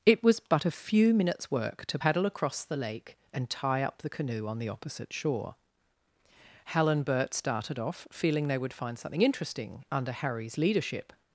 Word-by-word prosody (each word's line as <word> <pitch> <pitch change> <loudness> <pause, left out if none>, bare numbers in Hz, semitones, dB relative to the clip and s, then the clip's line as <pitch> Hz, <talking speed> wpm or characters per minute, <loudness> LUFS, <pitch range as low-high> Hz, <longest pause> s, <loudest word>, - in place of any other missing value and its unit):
It 225 +1 +9
was 230 0 +7
but 160 -1 +2
a 175 - +3
few 215 +8 +5
minutes' 190 -6 +2
work 120 -7 -2
to 150 - -2
paddle 160 +5 +3
across 150 -8 -2
the 155 - -5
lake 115 -5 -6 0.2
and 125 -3 -3
tie 135 0 0
up 135 - -3
the 150 - -5
canoe 115 -9 -4
on 110 +1 -5
the 115 -2 -4
opposite - - -9
shore. - - -2 1.1
Hal 160 -1 +3
and 150 -2 +3
Bert 135 -1 +1
started 115 +5 -2
off, 170 +10 -5
feeling 150 -3 +1
they 135 -1 +1
would 130 0 -5
find 120 -1 -6
something 155 - -2
interesting, 145 - 0
under 130 -1 -1
Harry's 115 -2 -4
leadership. 195 +6 +1
145 Hz, 185 wpm, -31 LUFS, 125-165 Hz, 1.1 s, It